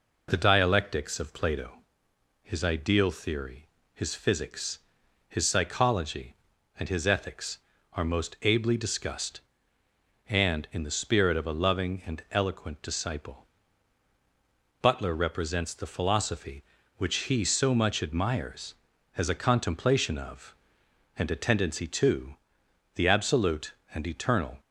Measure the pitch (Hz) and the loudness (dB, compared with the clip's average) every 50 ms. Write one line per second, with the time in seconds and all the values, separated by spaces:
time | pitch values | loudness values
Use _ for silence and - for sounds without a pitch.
0 | _ _ _ _ _ - - 85 - 101 98 101 92 90 98 101 98 - - 76 | _ _ _ _ _ -2 0 4 6 6 6 8 6 6 4 4 2 0 -6 -6
1 | 73 - - - 80 76 _ - - 82 76 67 64 - - - _ _ _ _ | -4 -6 -8 -8 -8 -10 _ -2 -2 -2 0 -2 -6 -12 -16 -20 _ _ _ _
2 | _ _ _ _ _ _ _ _ _ - 92 82 90 87 82 78 73 101 101 104 | _ _ _ _ _ _ _ _ _ -8 -6 -2 0 0 0 0 2 4 4 4
3 | 98 92 85 - - 90 78 71 67 67 65 71 - _ _ _ _ _ _ - | 4 4 0 -4 -6 -6 -6 -6 -6 -10 -12 -16 -20 _ _ _ _ _ _ -8
4 | - 80 - - - 120 101 76 73 - - - - - - - _ _ _ _ | -6 -6 -6 -2 0 0 0 0 -2 -10 -10 -10 -8 -8 -10 -12 _ _ _ _
5 | _ _ _ _ _ _ - - 82 - - 98 87 - - - 127 123 120 92 | _ _ _ _ _ _ -4 -2 -2 2 2 0 0 0 0 2 2 2 4 0
6 | 80 76 - 69 65 65 - _ _ _ _ _ _ _ _ - - - 95 85 | -2 -4 -8 -10 -12 -12 -20 _ _ _ _ _ _ _ _ -10 -6 -4 -4 0
7 | 76 98 101 - - - - - - - - _ _ _ _ _ _ _ - - | 2 2 2 2 0 -10 -12 -10 -10 -10 -10 _ _ _ _ _ _ _ -4 -2
8 | 85 82 82 85 85 - - _ - 104 107 117 110 117 120 117 110 101 - - | -2 0 0 -2 -2 -4 -10 _ 2 2 2 2 2 0 0 0 -2 -4 -6 -4
9 | - 82 76 - - - - - _ _ _ _ _ _ _ _ _ _ _ _ | -6 -8 -6 -6 -8 -10 -10 -14 _ _ _ _ _ _ _ _ _ _ _ _
10 | _ _ _ _ _ - 101 98 101 92 82 78 73 - - 92 78 73 - - | _ _ _ _ _ 0 2 2 4 4 0 -2 -6 -6 -6 -6 -4 -4 -4 -6
11 | - - 117 104 98 87 82 80 76 82 78 78 90 95 95 92 92 90 92 92 | 0 2 4 4 4 4 2 0 -2 -2 -2 2 2 2 2 2 -2 -4 -4 -6
12 | - 85 80 76 - _ - 104 98 95 85 - - - 76 - - - - - | -6 -8 -8 -8 -10 _ 0 0 0 0 -2 -6 -10 -12 -10 -10 -10 -8 -8 -6
13 | - 90 80 76 _ - 67 - _ _ _ _ _ _ _ _ _ _ _ _ | -4 -6 -6 -6 _ -12 -16 -16 _ _ _ _ _ _ _ _ _ _ _ _
14 | _ _ _ _ _ _ _ _ _ _ _ _ _ _ _ _ - 123 127 - | _ _ _ _ _ _ _ _ _ _ _ _ _ _ _ _ 4 4 4 4
15 | 107 90 82 80 85 80 - - 82 76 87 87 85 - - - - - - - | -2 -2 0 0 0 0 0 -2 -4 -2 -2 -2 -4 -4 -8 -10 -10 -10 -4 -2
16 | 90 92 104 107 - - - - - - 67 73 _ _ _ _ _ _ _ _ | 2 2 2 2 2 -2 -6 -8 -10 -14 -14 -14 _ _ _ _ _ _ _ _
17 | 101 90 - - - - 135 117 95 - - - 139 135 127 117 113 104 - - | -2 -2 -2 -4 -2 -2 -2 0 0 0 0 2 2 2 4 4 2 2 0 -2
18 | - 76 76 85 92 113 127 107 67 62 - - - - - _ _ _ _ _ | -4 -2 0 0 0 0 0 -2 -4 -8 -10 -12 -14 -16 -16 _ _ _ _ _
19 | _ _ _ - 90 87 87 - - 127 123 117 - 101 85 - - 127 135 127 | _ _ _ -4 -2 -2 -2 0 2 2 2 4 2 -2 -4 0 2 2 2 2
20 | - - 78 71 67 65 - - - - - _ _ _ _ _ _ _ _ _ | 2 -2 -4 -6 -6 -10 -14 -16 -20 -20 -20 _ _ _ _ _ _ _ _ _
21 | _ _ _ - 92 - 82 - - - 113 98 98 80 - - 87 76 - - | _ _ _ -4 -2 -2 -2 -2 2 2 2 2 2 -2 -2 -6 -8 -6 -2 2
22 | - 139 95 67 64 67 71 _ _ _ _ _ _ _ _ _ _ _ _ - | 4 4 2 2 -4 -12 -18 _ _ _ _ _ _ _ _ _ _ _ _ 0
23 | 85 90 98 107 - - 151 127 101 87 78 76 - - - _ _ _ - 82 | 4 4 4 4 4 2 2 2 2 2 0 -2 -6 -14 -16 _ _ _ -8 -6
24 | 73 87 80 - - - 123 101 76 65 67 - _ _ | -6 -6 -8 -4 -2 0 0 0 0 -4 -8 -16 _ _